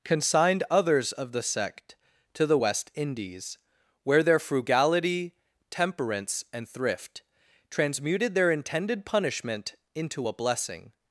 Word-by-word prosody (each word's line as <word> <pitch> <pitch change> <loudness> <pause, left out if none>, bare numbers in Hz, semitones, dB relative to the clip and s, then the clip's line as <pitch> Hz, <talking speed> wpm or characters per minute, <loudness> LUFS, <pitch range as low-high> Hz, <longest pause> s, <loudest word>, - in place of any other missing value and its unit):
consigned 165 +3 +4
others 160 - +4
of 135 -3 -8
the 120 -1 -3
sect - - -4 0.4
to 155 - +2
the 155 0 +5
West 105 -7 +1
Indies, 110 -11 -7 0.5
where 145 +3 +6
their 165 -1 +6
frugality, 170 +5 +2 0.4
temperance, 140 - -2
and 115 -2 -9
thrift - - -5 0.5
transmuted 160 - 0
their 185 -3 +5
intended 170 - -2
punishment 115 - -2 0.2
into 150 -6 -5
a 110 - -2
blessing. 120 0 -3
150 Hz, 120 wpm, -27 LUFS, 120-175 Hz, 0.5 s, where